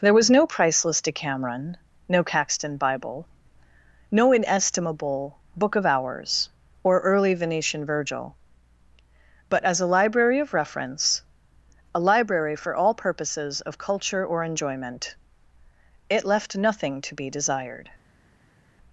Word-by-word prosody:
There 205 +1 +7
was 230 +2 +7
no 290 +5 +8
priceless 165 - +3
Decameron, 140 0 -5 0.3
no 180 -1 +4
Caxton 150 -2 -1
Bible, 135 -1 -3 0.8
no 235 +5 +5
inestimable 160 - 0 0.2
"Book 210 +3 0
of 210 -3 +1
Hours," 130 -5 0 0.4
or 185 -1 +4
early 195 +1 +3
Venetian 160 -3 -2
Virgil; 145 - -5 1.2
but - - +1
as 185 -1 +3
a 180 - +1
library 220 +7 +4
of 290 0 -3
reference, 145 -1 0 0.7
a - - +1
library 185 -5 +2
for - - -6
all 210 +5 +3
purposes 155 -7 -4
of 150 - -12
culture 195 -1 -2
or 170 -2 -3
enjoyment, 135 -6 -6 1.0
it - - +2
left 210 +2 -1
nothing 195 -9 -1
to 150 - -9
be 140 -2 -9
desired. 140 -3 -4
165 Hz, 120 wpm, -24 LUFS, 145-195 Hz, 1.2 s, no